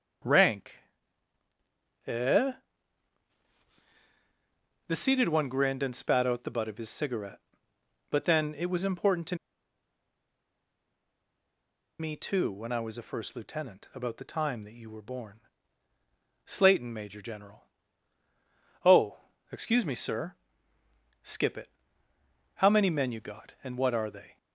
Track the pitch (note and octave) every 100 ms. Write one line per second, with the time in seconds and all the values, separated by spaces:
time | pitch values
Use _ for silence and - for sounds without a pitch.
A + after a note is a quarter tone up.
0 | _ _ A#2 D3+ F3 G#2 - - _ _
1 | _ _ _ _ _ _ _ _ _ _
2 | - A#2 B2 F3+ C4+ B3+ _ _ _ _
3 | _ _ _ _ _ _ _ _ _ _
4 | _ _ _ _ _ _ _ _ - D#3+
5 | - C4 G3+ D#3 C#3 C3+ C3+ C3+ C3+ B2
6 | - B2+ B2+ A#2+ C3+ A2+ A2 G#2+ A2+ -
7 | D3 A#2 G2 - _ _ _ _ _ _
8 | _ C#3+ - D#3+ D3+ D3 F3 F3+ F#3+ F3+
9 | G3+ F3 E3 F3 _ _ _ _ _ _
10 | _ _ _ _ _ _ _ _ _ _
11 | _ _ _ _ _ _ _ _ _ -
12 | D#3+ D3+ - F#3+ C3+ G2 A#2 A#2+ A2+ A2
13 | - B2 G#2+ A#2+ A2 D3+ C#3 F#2+ - C3
14 | A#2+ A2+ - D#3+ D3+ A#2+ G#2 A#2 A2 A2
15 | G#2 B2+ G#2+ A2 _ _ _ _ _ _
16 | _ _ _ _ - - F#3+ F#3 A#2+ A2
17 | G#2+ G#2 G#2+ G#2+ G2+ G#2+ _ _ _ _
18 | _ _ _ _ _ _ _ _ F3 F3+
19 | G#2+ - _ _ _ B2 - A#3+ F#3 B2
20 | - A2+ F3 _ _ _ _ _ _ _
21 | _ _ - - C3+ - - _ _ _
22 | _ _ _ _ _ - G3 G#3+ G3 D#3
23 | B2+ A2+ G#2+ G#2 - - C3 B2 C3 A#2
24 | A2 G2 - _ _